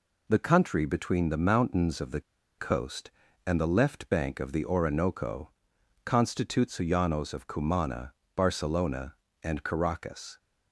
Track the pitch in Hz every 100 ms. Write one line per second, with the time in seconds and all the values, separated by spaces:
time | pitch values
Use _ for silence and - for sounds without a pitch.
0 | _ _ _ 107 - 170 - 82 76 87
1 | - 90 82 78 90 113 127 90 85 76
2 | 67 76 _ _ _ _ - 71 65 -
3 | - _ _ _ - 85 82 92 143 -
4 | - 87 69 - 69 76 71 90 82 73
5 | 92 - 60 57 76 _ _ _ _ _
6 | - 120 117 - 123 - 123 - 85 90
7 | 90 76 73 69 - - 76 90 76 60
8 | 64 _ _ - 92 - 76 82 87 65
9 | 67 - _ _ 80 78 - 80 85 85
10 | - - - - _ _ _